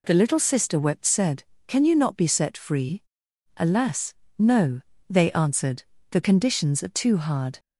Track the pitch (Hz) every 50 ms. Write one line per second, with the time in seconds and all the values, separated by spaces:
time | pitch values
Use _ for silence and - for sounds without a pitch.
0 | _ - 170 175 214 240 320 311 - - 277 233 - - - 151 147 151 147 _
1 | - - - - 196 165 139 131 _ _ - _ _ - - 269 294 330 339 302
2 | 277 - - - 175 151 - - 156 - - - - - 151 139 127 131 170 202
3 | _ _ _ _ _ _ _ _ _ _ _ - - 165 180 226 262 220 143 -
4 | - - - _ - - _ - 214 233 247 226 175 135 123 131 _ _ - -
5 | _ _ 185 180 170 156 - 175 160 147 139 - - 135 127 127 - _ - -
6 | _ _ - - - - 190 185 214 254 - - - 147 143 - - 185 _ -
7 | - 240 220 170 151 156 147 135 131 131 135 - _ _ _